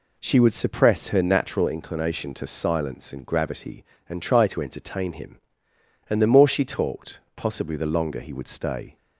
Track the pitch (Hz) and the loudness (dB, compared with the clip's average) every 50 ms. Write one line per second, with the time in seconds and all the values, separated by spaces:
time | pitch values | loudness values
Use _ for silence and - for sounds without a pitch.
0 | _ _ _ _ - - - 127 120 117 - - - 113 - - 139 120 101 - | _ _ _ _ -4 2 4 6 6 6 4 2 -2 -2 2 4 4 4 4 2
1 | - - - 98 90 90 95 87 - - - 101 90 76 73 80 - - 87 80 | -2 0 0 2 4 4 2 2 2 -2 -2 0 0 0 -2 -6 -8 -6 -4 -2
2 | 80 82 82 - - 71 67 - 80 76 - - - 90 82 80 73 69 62 67 | -2 -2 -2 -4 -8 -8 -8 -8 -6 -6 -4 -2 0 0 0 0 -2 -4 -6 -10
3 | - - - 69 65 - 80 80 80 71 71 - - - 52 - _ _ _ _ | -12 -12 -12 -12 -6 -2 0 0 0 0 -4 -8 -8 -10 -14 -16 _ _ _ _
4 | _ _ 87 87 - - 127 120 113 98 - 82 76 67 - 76 _ - - 98 | _ _ -8 -8 -2 2 4 4 4 4 0 -4 -6 -6 -8 -10 _ -8 -6 -6
5 | 95 90 78 73 - - 53 _ _ _ _ _ _ _ _ _ _ _ _ _ | -6 -6 -6 -10 -14 -16 -16 _ _ _ _ _ _ _ _ _ _ _ _ _
6 | _ _ 110 107 110 113 123 135 143 139 - - 135 - - - 82 69 - - | _ _ 0 2 2 6 8 8 8 8 4 0 -2 -2 -2 -2 -2 -4 -4 -8
7 | - - - - _ _ _ - - 110 - - 85 76 80 71 78 78 80 82 | -12 -18 -18 -18 _ _ _ -6 -4 -4 -4 -2 -4 -4 -4 -4 -2 -2 0 0
8 | 82 80 69 60 62 78 67 65 65 - - - - 80 65 60 53 50 - _ | -2 -2 -6 -8 -10 -8 -10 -10 -8 -8 -8 -6 -4 -4 -4 -6 -8 -12 -20 _
9 | _ _ _ | _ _ _